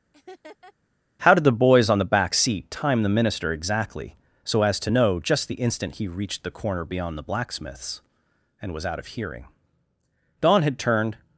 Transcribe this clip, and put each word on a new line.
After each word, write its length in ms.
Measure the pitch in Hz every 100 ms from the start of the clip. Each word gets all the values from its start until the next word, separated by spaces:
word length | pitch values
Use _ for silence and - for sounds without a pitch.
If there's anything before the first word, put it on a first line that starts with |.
| _ _ 349 381 311 - 370 _ _ _ _ _
How 140 | 175
did 100 | 180
the 80 | 147
boys 380 | 117 127 127 110
on 80 | 104
the 80 | 95
back 280 | 104 90
seat 380 | - - 98 -
time 320 | - 147 120
the 60 | 104
minister 440 | 104 117 - 80
exactly, 640 | 80 87 107 104 78 57 - _ _
so 180 | - 113
as 160 | 104 98
to 140 | -
know 320 | 120 113 87
just 260 | - - -
the 140 | -
instant 360 | 120 - 92 -
he 100 | 101
reached 360 | 87 104 -
the 60 | 82
corner 340 | - 110 92
beyond 360 | 80 90 87 76
the 40 |
blacksmith's 760 | 73 101 123 - 76 65 - - _ _ _ _ _ _
and 140 | 98
was 100 | 78
out 140 | 87 76
of 80 |
hearing? 400 | - - 98 60 - _ _ _ _ _ _ _ _ _
Dawn 220 | 160 202
had 160 | 151 123
turned 380 | 123 110 110 110 _